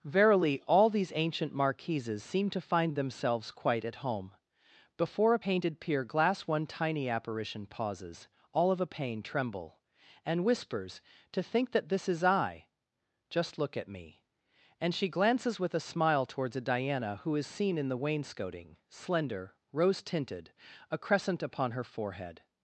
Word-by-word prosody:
Verily, 180 -3 +6
all 195 +8 +8
these 210 -5 0
ancient 160 -1 0
marquises 135 -5 -1
seem 190 +11 0
to 190 -1 -3
find 165 -2 +2
themselves 120 -5 -1
quite 115 -2 0
at 115 - -5
home. 105 -8 -5 0.6
Before 205 +7 +4
a 235 - +3
painted 180 -6 -1
pier 145 -6 0
glass 155 - +2
one 155 -1 0
tiny 155 -5 -2
apparition 110 -2 -4
pauses, 95 -7 -7 0.2
all 170 +5 +4
of 185 -1 +1
a 180 - +1
pain 120 -7 -6
tremble, 110 - -5 0.4
and 170 +4 0
whispers,' 100 - -1 0.3
To 190 - -1
think 240 +7 0
that 225 - +2
this 195 -1 -1
is 175 -1 0
I! 180 - +3 0.6
just 170 -1 -2
look 145 -2 -2
at - - -5
me!" 85 -6 -15 0.6
and 170 +1 +1
she 195 +1 +1
glances 220 +5 +2
with 180 -2 -2
a 165 - +2
smile 160 -4 +2
towards 130 -1 -5
a - - -1
Diana 125 -4 -1
who 155 -2 -1
is 145 -2 -1
seen 200 -4 -1
in 140 -3 -1
the 130 - -1
wainscoting, 95 - -5
slender, 135 - -3 0.2
rose 180 +6 +3
tinted, 130 - -5 0.4
a 155 - -1
crescent 190 -1 +1
upon 130 -5 -2
her 125 0 -4
forehead. 95 -7 -8
150 Hz, 160 wpm, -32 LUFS, 115-180 Hz, 0.6 s, all